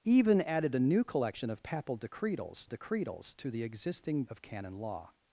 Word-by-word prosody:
even 225 Hz, -4 st, +8 dB
added 160 Hz, -3 st, +1 dB
a 130 Hz, -, +3 dB
new 160 Hz, -, +6 dB
collection 120 Hz, -, -1 dB
of 110 Hz, 0 st, -7 dB
papal 150 Hz, -4 st, -4 dB
decretals 170 Hz, -, -4 dB
decretals 215 Hz, -5 st, -4 dB
to 135 Hz, -, -6 dB
the 115 Hz, -1 st, -3 dB
existing 140 Hz, +6 st, -2 dB
of 115 Hz, -2 st, -13 dB
Canon 95 Hz, -2 st, -9 dB
Law. 110 Hz, -1 st, -7 dB
135 Hz, 170 wpm, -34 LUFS, 115-180 Hz, -, even